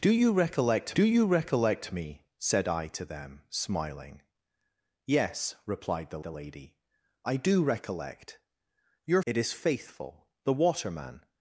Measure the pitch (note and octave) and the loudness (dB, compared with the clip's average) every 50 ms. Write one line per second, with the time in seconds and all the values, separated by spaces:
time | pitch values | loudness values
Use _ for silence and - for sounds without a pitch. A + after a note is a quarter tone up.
0 | - F#3+ A3+ A3+ A#3+ A#3 G#3 F#3 E3+ E3 - - B2+ A#2+ A2+ G#2+ - - - - | 6 4 6 6 4 4 4 4 2 2 2 2 4 4 4 2 0 0 2 4
1 | G3+ A3+ A3+ A#3+ A3+ G3 F3+ E3 D#3 - D3 A#2+ A2+ A2 G2+ - - - F#2 F2 | 4 6 6 4 4 4 4 2 2 2 2 4 4 4 2 0 -4 -8 -6 -6
2 | E2 D2+ D2 - _ _ _ _ - - - G2+ F2+ F2+ E2+ E2 D#2+ D2+ - - | -6 -6 -10 -14 _ _ _ _ -2 0 2 2 2 2 -2 -2 -4 -6 -8 -10
3 | F2+ D2+ D#2 D2 C#2+ C#2 C#2 C#2+ _ _ - - - - G2+ E2+ D#2 D2+ C#2 C#2+ | -10 -8 -10 -12 -12 -14 -16 -20 _ _ -8 -8 -4 -2 -2 -2 -2 -4 -8 -10
4 | C2+ C2+ C2+ C#2+ _ _ _ _ _ _ _ _ _ _ _ _ _ _ _ _ | -14 -16 -18 -20 _ _ _ _ _ _ _ _ _ _ _ _ _ _ _ _
5 | _ - C#3 D3 A2+ F2+ - - - - - _ _ - G2+ - - - F2 D#2+ | _ 0 2 2 2 0 -4 -6 -8 -8 -10 _ _ -8 -6 -6 -4 -4 -4 -4
6 | D#2+ - E2 D#2 D#2 E2 D#2+ D2 D2 D2 C#2+ D2 C2+ - _ _ _ _ _ _ | -4 -8 -10 -10 -10 -10 -10 -10 -12 -12 -14 -14 -18 -18 _ _ _ _ _ _
7 | _ _ _ _ _ A2+ C3 C3 - F#3+ G3 F#3 D#3+ C#3 A#2+ - - - F#2+ E2 | _ _ _ _ _ -4 -4 0 2 2 4 4 4 2 0 -2 -4 -8 -8 -6
8 | C#2+ C2+ C2+ _ - - - _ _ _ _ _ _ _ _ _ _ _ _ _ | -8 -10 -12 _ -20 -20 -20 _ _ _ _ _ _ _ _ _ _ _ _ _
9 | _ - E3+ F#3+ F#3 - A#2 - E3+ - - - - F3 C#3 - - - - - | _ 0 0 0 0 0 0 0 -2 -2 -6 -2 0 0 0 0 -4 -16 -14 -14
10 | C#2 C2 - _ _ _ _ _ _ C#3 C3+ C3+ D#3+ F3 D#3 - - F#2+ E2+ - | -14 -14 -14 _ _ _ _ _ _ 0 2 4 4 2 2 0 -6 -6 -6 -6
11 | C#2 B1+ B1 - _ _ _ _ | -10 -12 -14 -18 _ _ _ _